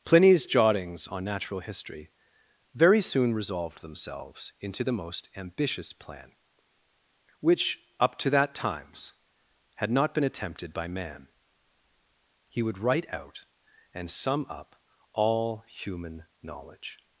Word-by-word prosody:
Pliny's 175 -1 +9
jottings 105 -8 +3
on 95 -1 -7
natural 100 -1 -4
history 75 -3 -9 0.6
very 190 +7 +8
soon 125 - +2
resolved 90 -7 -4
themselves 80 -2 -5
into 100 -1 -3
the 130 - -1
most 90 -7 -5
ambitious 95 +9 -3
plan, - - -17 1.1
which 345 +1 +3 0.2
up - - +3
to 135 - +1
that 140 0 +4
times 75 -9 -3 0.6
had 105 - -2
not 135 +5 +3
been 150 - +1
attempted 85 - -4
by 85 +1 -5
man 80 -7 -8 1.2
he 120 - -2
would 110 -3 -2
write 130 - 0
out - - -10 0.5
and 90 -1 -5
sum 135 - +1
up - - -13 0.4
all 115 +1 +1
human 85 -7 -10 0.2
knowledge. - - -13
105 Hz, 120 wpm, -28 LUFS, 85-135 Hz, 1.2 s, Pliny's